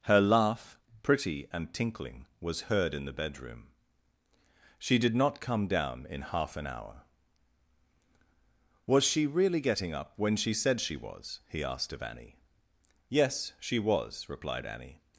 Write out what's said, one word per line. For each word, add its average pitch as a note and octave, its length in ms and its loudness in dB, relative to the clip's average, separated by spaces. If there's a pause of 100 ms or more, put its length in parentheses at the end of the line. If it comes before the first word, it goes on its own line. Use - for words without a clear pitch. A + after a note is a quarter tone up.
Her G#2 140 8
laugh, G#2+ 600 4 (220)
pretty E2 500 0
and E2+ 220 -6
tinkling, C2+ 520 -6 (140)
was E2+ 300 -6
heard F2+ 240 2
in C#2 100 -6
the C#2 80 -8
bedroom. B1+ 560 -8 (1080)
She B2 200 2
did A2+ 160 4
not C3+ 280 2
come G#2+ 260 -2
down C#2 420 -2
in C#2 120 -8
half D#2 340 -4
an D2+ 100 -6
hour. A1+ 380 -12 (1800)
"Was C3+ 180 6
she D3+ 220 2
really E3+ 340 2
getting G2+ 320 0
up D2 240 -8
when G#2 220 4
she A2 160 0
said B2+ 260 0
she - 160 -4
was?" G1+ 540 -12
he D2 160 -4
asked C2 260 -6
of C2 100 -10
Annie. A#1 360 -12 (720)
"Yes, C3 500 2
she - 180 -4
was," G2 520 0
replied B1+ 360 -6
Annie. B1 360 -12 (160)